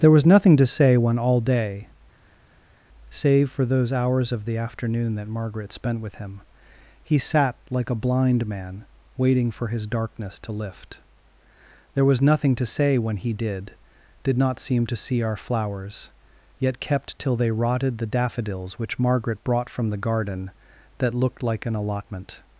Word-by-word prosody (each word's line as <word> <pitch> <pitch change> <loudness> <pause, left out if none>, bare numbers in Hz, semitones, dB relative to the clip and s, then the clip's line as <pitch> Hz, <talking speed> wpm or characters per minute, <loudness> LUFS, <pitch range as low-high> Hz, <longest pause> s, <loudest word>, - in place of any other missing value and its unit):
There 155 -1 +9
was 155 -1 +8
nothing 185 -2 +9
to 135 - +7
say 130 -1 +5
when 120 0 +2
all 125 +1 +3
day, 110 -4 -1 1.2
save 140 - +3
for 135 -3 -1
those 130 0 +1
hours 125 -1 0
of 105 -3 -4
the 115 -1 -3
afternoon 115 0 -3
that 105 0 -6
Margaret 110 -2 -7
spent 120 -2 -4
with 110 -2 -10
him, 100 -1 -12 0.6
he 150 -2 +2
sat 135 -2 +2
like 125 -1 -2
a 115 -3 -3
blind 125 -2 +2
man 95 -1 -9 0.3
waiting 130 -2 +2
for 120 +2 -6
his 110 -1 -4
darkness 110 -2 -5
to - - -10
lift. 105 -4 -9 1.0
There 135 - +3
was 135 -1 +4
nothing 145 -2 +4
to 125 - -2
say 140 +4 +2
when 110 -3 -1
he 115 +5 -4
did 100 -3 -5 0.5
did 130 -2 +1
not 130 -2 +1
seem 120 -3 +1
to 120 - -4
see 125 +1 0
our 110 -2 -2
flowers, 100 -4 -5 0.5
yet 130 -2 -1
kept 140 -2 -3
till 130 -3 0
they 120 -1 +1
rotted 120 +2 -1
the 115 - -3
daffodils 105 -6 -4
which 115 +1 -5
Margaret 120 -3 0
brought 120 -1 -1
from 115 -3 -3
the 105 -1 -4
garden 100 -4 -3 0.5
that 125 -3 0
looked 125 +1 -2
like 115 -1 -2
an 115 - -2
allotment. 100 -2 -7
120 Hz, 175 wpm, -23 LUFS, 110-130 Hz, 1.2 s, There